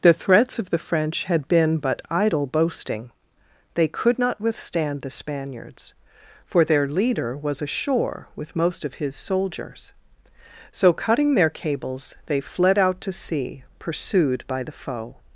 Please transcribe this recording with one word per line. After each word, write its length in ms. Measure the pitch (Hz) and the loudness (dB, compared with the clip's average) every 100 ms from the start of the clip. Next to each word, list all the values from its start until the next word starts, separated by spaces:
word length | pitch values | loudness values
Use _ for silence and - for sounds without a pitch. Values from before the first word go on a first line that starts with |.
The 120 | 180 | 6
threats 440 | 160 - 190 254 - | 4 4 4 4 -4
of 140 | 190 | -4
the 80 | 165 | -4
French 460 | - 160 156 - | -2 -2 0 -4
had 220 | - 170 135 | -2 -2 2
been 300 | 170 160 160 | 2 4 2
but 240 | 135 131 - | 0 -4 -2
idle 380 | 170 214 151 139 | 0 0 0 0
boasting; 640 | 156 165 - - 110 123 _ _ _ _ _ _ | 0 0 -2 -6 -8 -8 _ _ _ _ _ _
they 120 | - 160 | 0 0
could 300 | - 233 240 | 2 0 2
not 240 | 247 - | -2 -2
withstand 640 | 220 220 - 170 151 143 | -4 -4 -4 -2 -2 -4
the 80 | 131 | -6
Spaniards, 800 | - - 143 139 123 110 - - _ _ _ - - _ | -8 -6 -6 -6 -10 -14 -14 -16 _ _ _ -20 -20 _
for 160 | 180 | 2
their 220 | 160 151 139 | 4 4 2
leader 500 | 156 240 214 120 139 | 0 0 0 -4 -4
was 240 | 147 143 | -4 -4
ashore 640 | 143 - - 254 131 - - | -4 -4 0 0 0 -4 -12
with 200 | - 151 | -12 -6
most 280 | - 170 180 | 0 0 0
of 120 | 143 | -8
his 200 | - 143 | -4 -6
soldiers. 760 | - - 190 190 143 110 - - - _ - _ - - - - | -4 -2 -2 -2 -6 -10 -10 -14 -14 _ -20 _ -20 -20 -20 -16
So 200 | - 185 | 4 4
cutting 440 | 170 - 247 294 | 4 2 2 4
their 160 | 254 160 | 4 2
cables 640 | - 160 139 131 131 - - | 0 -4 -4 -4 -6 -10 -16
they 160 | - 143 | -2 -2
fled 380 | - - 180 196 | -2 2 4 4
out 200 | 185 185 | 2 0
to 120 | - | -8
sea 500 | 175 - 151 131 135 - _ | -8 -4 -4 -4 -10 -18 _
pursued 680 | - 151 - 196 143 127 - | -6 -4 0 2 2 0 -4
by 160 | 131 | -6
the 80 | 131 | -6
foe. 460 | - - 120 113 - - | -10 -8 -6 -8 -12 -20